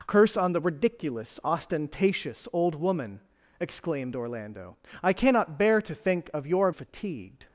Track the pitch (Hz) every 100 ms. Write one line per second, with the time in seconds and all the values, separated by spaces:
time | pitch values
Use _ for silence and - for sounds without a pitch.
0 | - 208 214 214 180 170 170 143 233 -
1 | 156 117 113 - 143 165 - 160 147 -
2 | 190 - 147 110 - 175 175 156 180 180
3 | 113 98 _ _ _ _ 175 - 175 143
4 | 127 123 120 120 107 104 90 - - -
5 | 185 190 254 247 170 147 208 220 208 151
6 | 190 180 - 151 139 185 190 165 170 -
7 | 208 135 95 - -